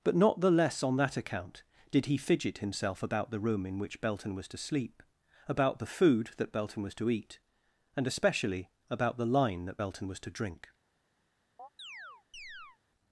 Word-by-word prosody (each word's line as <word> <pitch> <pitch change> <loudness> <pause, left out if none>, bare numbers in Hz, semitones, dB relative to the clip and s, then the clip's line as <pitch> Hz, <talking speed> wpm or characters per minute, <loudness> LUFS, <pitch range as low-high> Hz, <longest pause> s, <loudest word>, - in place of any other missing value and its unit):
But - - +3
not 190 0 +6
the 190 0 +7
less 165 -4 +4
on 130 -1 +2
that 140 -1 +2
account - - -6 0.3
did 140 -3 +4
he 140 +1 +2
fidget 155 +5 +1
himself 100 -2 -3
about 110 +2 -2
the 110 - -3
room 105 -3 0
in 95 +1 -6
which 100 0 -7
Belton 105 -2 -3
was 95 0 -8
to - - -12
sleep, 140 -7 -4 0.4
about - - +2
the - - -5
food 110 0 +4
that - - -3
Belton 105 -1 -4
was 100 - -7
to 115 +1 -1
eat, 110 -4 -3 0.6
and - - 0
especially 95 0 +1 0.2
about 120 -1 0
the 120 - -1
line 115 -9 +3
that 95 +3 -10
Belton 100 -2 -5
was 95 +2 -8
to - - -10
drink. 95 -10 -7
110 Hz, 175 wpm, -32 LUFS, 100-135 Hz, 0.6 s, the